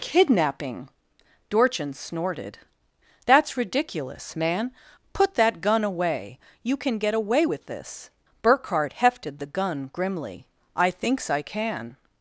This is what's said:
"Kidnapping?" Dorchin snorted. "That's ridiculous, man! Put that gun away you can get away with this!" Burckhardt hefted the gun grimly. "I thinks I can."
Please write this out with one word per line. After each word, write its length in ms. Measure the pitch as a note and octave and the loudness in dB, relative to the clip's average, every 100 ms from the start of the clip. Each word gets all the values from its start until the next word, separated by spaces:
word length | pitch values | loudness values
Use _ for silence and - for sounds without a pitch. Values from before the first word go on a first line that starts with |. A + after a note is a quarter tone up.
"Kidnapping?" 880 | - E4+ F4+ G3+ D3+ - C#3 G#2 C3+ _ _ _ _ _ _ | 2 4 6 4 2 -2 -8 -10 -14 _ _ _ _ _ _
Dorchin 420 | D3+ D3 - C#3+ | 2 2 2 -6
snorted. 640 | C#3 - E3+ F3+ E3 G#2 - _ _ _ _ _ _ - | -8 -8 -4 -4 -6 -10 -14 _ _ _ _ _ _ 6
"That's 320 | C#4 D4+ - | 6 6 -4
ridiculous, 760 | G#3 B3+ D#4+ E3 C3 C#3 - | -2 -2 -2 -6 -8 -10 -12
man! 380 | D#3+ D#3+ F3+ B3 - - _ _ | -2 -2 0 -4 -8 -20 _ _
Put 220 | - F#4+ | 0 0
that 260 | D#4 A3+ F3 | 4 2 2
gun 240 | F3+ A3 | 0 2
away 540 | G#3 F3 F3 C3+ G#2 B2 - _ | 0 0 0 -2 -6 -14 -20 _
you 160 | A3+ C4+ | -4 -2
can 200 | C#4+ A3 | -2 0
get 160 | G#3 | 0
away 320 | A3 G#3 B3+ | 0 2 2
with 220 | E4 D#3 | 2 -2
this!" 460 | - G#2+ - - - _ _ _ | -6 -10 -10 -16 -20 _ _ _
Burckhardt 500 | A3+ C4+ - E3+ D3 | 4 4 2 -2 -2
hefted 460 | - B3 B3 D#3 C#3+ | 2 2 2 -10 -8
the 80 | C#3+ | -6
gun 420 | F#3+ F#3+ D3 C3+ | -2 -2 -4 -6
grimly. 540 | - F#3 F#3 A#2+ F#2 - _ _ | -4 -2 -2 -6 -10 -18 _ _
"I 160 | - F3+ | 0 0
thinks 400 | - A3+ C4 - | 0 -2 0 0
I 100 | D3 | -2
can." 560 | - G#3+ A3+ D3+ A#2 C3 _ _ | -2 -6 -4 -6 -10 -14 _ _